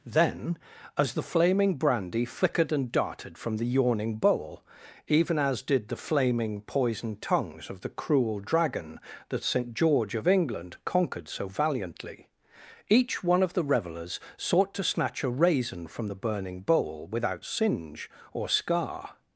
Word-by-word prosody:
Then, 165 +1 +1 0.4
as 140 -5 +2
the - - -2
flaming 185 +3 +3
brandy 115 -3 +1
flickered 160 +5 +1
and 135 -5 0
darted - - -2
from 110 -2 -3
the 115 +2 -1
yawning 120 -4 +2
bowl, 110 - +1 0.4
even 165 +2 +3
as 140 -5 +1
did 130 -5 0
the - - -2
flaming 120 -8 0
poison 115 -2 -2
tongues - - -2
of 95 - -10
the - - -5
cruel 120 -9 +1
dragon 115 - -1 0.3
that - - -3
Saint 120 -2 -1
George 135 -10 +3
of 110 - -2
England 125 - +2
conquered 175 - 0
so - - -4
valiantly, 115 - -3 0.6
each 245 +1 +4
one 180 +1 +4
of 180 -2 0
the 180 - +1
revellers 85 - -2 0.2
sought 195 +2 +2
to 195 - -3
snatch - - 0
a 130 - +1
raisin 125 - +1
from 110 +7 -6
the 100 -1 -5
burning 95 -3 -4
bowl 80 - +1
without 115 +2 -3
singe 80 - -2 0.2
or - - -4
scar. - - 0
125 Hz, 150 wpm, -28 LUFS, 105-165 Hz, 0.6 s, each